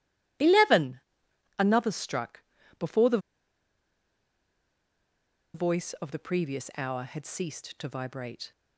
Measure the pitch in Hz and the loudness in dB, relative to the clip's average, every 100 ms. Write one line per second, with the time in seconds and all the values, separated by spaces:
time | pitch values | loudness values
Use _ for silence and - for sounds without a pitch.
0 | _ _ _ _ 302 403 427 208 135 123 | _ _ _ _ 6 6 6 4 4 -8
1 | _ _ _ _ _ - 196 226 233 - | _ _ _ _ _ 0 4 4 2 -6
2 | - 131 117 - _ _ _ _ 165 - | -6 -6 -6 -14 _ _ _ _ -2 2
3 | 240 226 - _ _ _ _ _ _ _ | 4 2 -4 _ _ _ _ _ _ _
4 | _ _ _ _ _ _ _ _ _ _ | _ _ _ _ _ _ _ _ _ _
5 | _ _ _ _ _ 160 175 170 - - | _ _ _ _ _ -4 -2 -2 -4 -12
6 | 156 151 - 180 156 135 - - 131 127 | -10 -10 -4 -4 -2 -6 -8 -8 -6 -6
7 | 131 156 139 - 175 - - - 143 131 | -8 -12 -12 -8 -8 -10 -18 -12 -10 -8
8 | 127 135 123 - - _ _ | -8 -10 -12 -12 -18 _ _